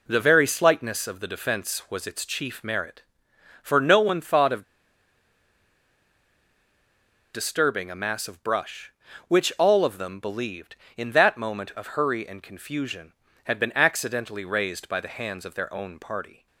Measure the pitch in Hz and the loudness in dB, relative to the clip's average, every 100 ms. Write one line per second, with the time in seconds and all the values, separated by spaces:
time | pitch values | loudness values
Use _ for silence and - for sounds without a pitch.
0 | - 117 131 160 139 - 170 - 117 107 | 0 2 6 6 6 4 4 4 -2 -6
1 | - 92 95 90 - 110 - - - 95 | -8 -8 -8 -6 -4 -4 -4 -8 -6 -8
2 | 95 - - - 135 - 110 107 85 - | -6 -10 -8 -6 -8 -8 -4 -4 -6 -14
3 | _ _ _ _ _ - - 143 139 202 | _ _ _ _ _ -20 0 2 6 6
4 | 208 175 - 151 139 113 - _ _ _ | 6 0 2 4 4 0 -8 _ _ _
5 | _ _ _ _ _ _ _ _ _ _ | _ _ _ _ _ _ _ _ _ _
6 | _ _ _ _ _ _ _ _ _ _ | _ _ _ _ _ _ _ _ _ _
7 | _ _ _ - - - 151 107 90 90 | _ _ _ -8 -4 2 2 2 -6 -6
8 | 104 110 - 90 110 110 - - - _ | -4 -4 -6 -6 0 0 -2 -16 -18 _
9 | _ - _ 180 - - 180 208 156 98 | _ -20 _ 4 4 4 6 6 4 -2
10 | 92 98 101 104 120 87 80 - - - | -10 -6 -8 -6 -6 -8 -16 -20 -20 -10
11 | 120 131 196 - 113 104 98 - 104 - | 2 4 4 2 -6 -6 -8 -10 -6 -2
12 | 147 117 - 98 - 95 - 147 131 95 | 0 -2 -6 -14 -16 -18 -8 -6 -6 -8
13 | 80 _ _ _ - 110 113 139 160 - | -14 _ _ _ -6 -4 -2 4 2 2
14 | 120 120 113 104 92 104 98 87 - 95 | -4 -6 -6 -10 -4 -2 -2 -6 -6 -6
15 | 90 - 113 95 90 98 92 87 98 82 | -6 -10 -8 -8 -10 -8 -8 -8 -10 -12
16 | - 104 - - _ _ | -10 -10 -10 -20 _ _